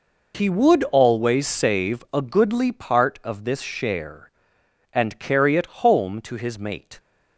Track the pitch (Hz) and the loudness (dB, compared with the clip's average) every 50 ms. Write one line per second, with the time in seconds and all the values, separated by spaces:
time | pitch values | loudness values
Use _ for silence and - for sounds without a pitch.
0 | _ _ _ _ _ _ - - 202 202 175 190 254 311 349 285 - - - 139 | _ _ _ _ _ _ -6 -4 -2 -2 0 2 4 4 4 4 2 0 4 6
1 | 127 120 117 110 113 120 120 135 143 - - - - 113 104 95 92 98 120 120 | 6 6 4 4 2 2 2 0 -2 -4 -4 -2 0 0 2 0 0 -2 -4 -6
2 | - _ - 143 139 120 - 196 233 202 233 240 254 247 254 _ - - 127 123 | -8 _ -4 -4 -4 0 2 2 2 2 0 -2 -2 -2 -4 _ -4 0 2 2
3 | 123 131 - - _ 113 107 101 107 120 135 135 - - - - 131 113 98 85 | 2 2 -2 -8 _ -10 -8 -6 -6 -6 -6 -6 -8 -12 -8 -6 -4 -4 -4 -4
4 | 76 76 76 76 - _ _ _ _ _ _ _ _ _ _ _ _ _ _ 120 | -6 -10 -14 -20 -20 _ _ _ _ _ _ _ _ _ _ _ _ _ _ -2
5 | 117 107 - _ - - 139 139 139 143 147 170 - - - - - 240 208 135 | -2 -2 -4 _ -6 -2 0 2 2 2 2 0 -2 -6 -12 0 2 2 4 4
6 | 98 92 98 113 - - 123 107 117 120 113 104 104 107 95 - _ _ - - | 0 -4 -8 -10 -10 -10 -10 -8 -8 -8 -8 -8 -8 -8 -8 -8 _ _ -20 -20
7 | _ _ _ _ _ _ _ | _ _ _ _ _ _ _